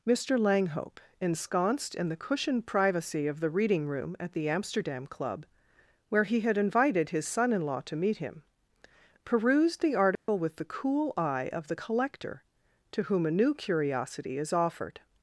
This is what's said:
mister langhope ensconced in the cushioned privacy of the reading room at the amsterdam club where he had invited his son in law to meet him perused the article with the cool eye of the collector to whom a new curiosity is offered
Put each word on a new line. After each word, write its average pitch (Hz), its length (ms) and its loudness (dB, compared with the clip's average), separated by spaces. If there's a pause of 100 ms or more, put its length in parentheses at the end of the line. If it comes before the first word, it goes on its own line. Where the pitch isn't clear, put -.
mister 247 360 2
langhope 196 600 2 (200)
ensconced 185 720 0
in 170 160 -4
the 160 60 -4
cushioned 262 500 -2
privacy 175 640 0
of 147 120 -4
the 160 120 0
reading 185 340 2
room 147 340 -4
at 170 140 -8
the 151 160 -2
amsterdam 151 560 -4
club 120 400 -6 (640)
where 214 140 4
he 226 160 0
had 214 180 2
invited 208 520 4
his 156 180 -2
son 240 260 2
in 196 80 2
law 139 200 -2
to - 140 -8
meet 202 220 0
him 151 240 -8 (840)
perused 269 560 2
the 311 120 2
article 196 460 2
with 160 160 -2
the 165 100 -8
cool 285 500 -2
eye 139 380 0
of 151 140 -6
the 170 80 -4
collector - 720 -4 (480)
to - 120 -2
whom 175 220 2
a 156 40 2
new 233 240 2
curiosity 143 840 -2
is 151 140 -4
offered 170 480 -2 (220)